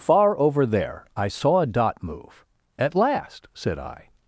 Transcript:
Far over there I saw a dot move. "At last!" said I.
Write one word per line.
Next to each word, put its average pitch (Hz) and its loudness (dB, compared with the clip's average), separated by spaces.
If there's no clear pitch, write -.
Far 202 4
over 143 2
there 101 -4
I 101 -2
saw 151 2
a 160 0
dot 113 0
move. - -14
"At 147 -2
last!" 220 -2
said 82 -4
I. 65 -14